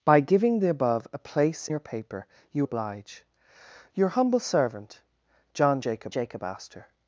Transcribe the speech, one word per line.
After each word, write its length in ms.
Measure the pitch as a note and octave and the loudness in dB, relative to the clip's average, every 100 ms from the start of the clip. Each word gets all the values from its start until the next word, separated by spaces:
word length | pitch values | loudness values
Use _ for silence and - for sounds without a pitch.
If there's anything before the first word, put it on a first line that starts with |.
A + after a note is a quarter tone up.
'By 140 | - D3+ | 8 6
giving 420 | C#3 F#3+ A#3 A3+ | 6 2 2 2
the 80 | F#3+ | 0
above 380 | D3 B2+ A#2 - | 0 0 0 -4
a 60 | - | -16
place 480 | - D3+ D3+ E3 - | -6 0 0 0 -8
your 100 | D3+ | -8
paper, 480 | - A2+ A2 G2 - _ _ | -6 -12 -10 -14 -14 _ _
you 140 | D3 | -4
oblige,'' 640 | C#3 A#2 G#2+ G2+ - - _ _ _ - - - - - | -2 -4 -6 -10 -14 -20 _ _ _ -20 -20 -20 -12 -2
'Your 140 | F#3+ | 0
humble 300 | B3 B3+ A#3+ | 2 2 0
servant,'' 640 | - E3+ B2 G#2+ G#2 - _ _ _ _ _ - | 0 0 0 -4 -16 -20 _ _ _ _ _ 0
'JOHN 260 | C#3+ C#3 | 2 2
JACOB 340 | B2 A2+ G#2 | -2 -6 -6
JACOB 320 | C3 A#2+ G#2 | -6 -6 -8
ASTOR.' 440 | F#2+ F#2+ - F#2 - _ | -10 -10 -16 -20 -20 _